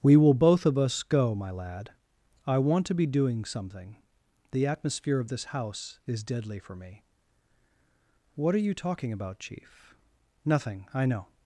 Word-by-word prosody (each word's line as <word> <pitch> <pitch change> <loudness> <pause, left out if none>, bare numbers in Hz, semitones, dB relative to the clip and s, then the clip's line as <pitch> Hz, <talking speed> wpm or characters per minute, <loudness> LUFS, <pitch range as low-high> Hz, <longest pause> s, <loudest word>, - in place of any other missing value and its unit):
"We 140 +1 +11
will 150 -1 +9
both 170 +7 +6
of 150 -3 +4
us 135 -3 +1
go, 130 -7 +2
my 100 -1 -7
lad. 90 +2 -11 0.6
I 130 - +2
want 160 +7 +3
to 190 - -1
be 170 -1 +2
doing 135 -6 0
something; 95 +2 -10 0.5
the 130 +1 +1
atmosphere 145 -1 -2
of 125 - -4
this 125 0 -7
house 110 -7 -7
is 115 -4 -5
deadly 110 -4 -6
for 95 0 -15
me." 90 +3 -18 1.3
"What 165 +6 0
are 210 0 +1
you 200 - 0
talking 175 -8 -5
about, 100 -2 -8
Chief?" 105 - -16 0.5
"Nothing. 115 -11 -1
I 130 0 -1
know." 115 -7 -2
130 Hz, 170 wpm, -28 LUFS, 105-150 Hz, 1.3 s, We